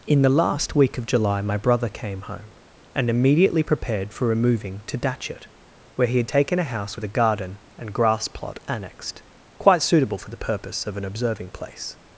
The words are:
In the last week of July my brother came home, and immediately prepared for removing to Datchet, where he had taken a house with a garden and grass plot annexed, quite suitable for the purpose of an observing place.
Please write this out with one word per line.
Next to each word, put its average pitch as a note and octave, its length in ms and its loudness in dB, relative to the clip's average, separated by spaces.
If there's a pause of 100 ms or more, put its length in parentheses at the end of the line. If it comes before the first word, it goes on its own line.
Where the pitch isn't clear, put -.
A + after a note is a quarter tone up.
In C#3+ 160 6
the C3+ 60 6
last E3+ 460 2
week C#3+ 220 6
of A#2+ 80 -6
July G#2 380 2
my G#2 140 0
brother A#2+ 300 2
came G2 340 -8
home, G2+ 280 -12 (460)
and B2+ 120 0
immediately C#3 540 4
prepared G#2 500 -2
for - 160 -2
removing A2+ 600 0
to - 100 -6
Datchet, - 480 -6 (480)
where B2+ 140 2
he B2 100 0
had A#2+ 120 0
taken D3 300 2
a F3 60 0
house G#2+ 380 -6
with G#2+ 80 -6
a G2+ 100 -8
garden G2+ 460 0 (180)
and A2 160 -10
grass A2 320 2
plot - 400 -10
annexed, - 560 -8 (340)
quite F3+ 260 4
suitable A#2+ 360 2
for - 120 -12
the A2+ 140 -10
purpose - 440 -6
of G2 80 -6
an G2 80 -4
observing G#2 460 -4
place. - 460 -12 (220)